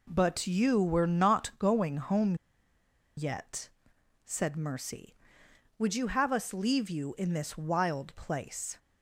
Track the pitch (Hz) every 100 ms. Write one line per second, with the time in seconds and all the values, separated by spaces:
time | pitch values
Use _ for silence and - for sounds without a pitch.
0 | - 175 180 - - 180 254 233 180 170
1 | 170 170 190 220 - - 190 226 165 143
2 | - 202 214 175 _ _ _ _ _ _
3 | _ - 147 120 - - - _ _ _
4 | _ _ - - 165 147 151 127 - -
5 | - _ _ - - _ _ _ 220 220
6 | 240 220 269 247 - 190 214 269 208 156
7 | 139 - 185 165 147 - 156 170 180 143
8 | 135 - - 156 - - - - _ _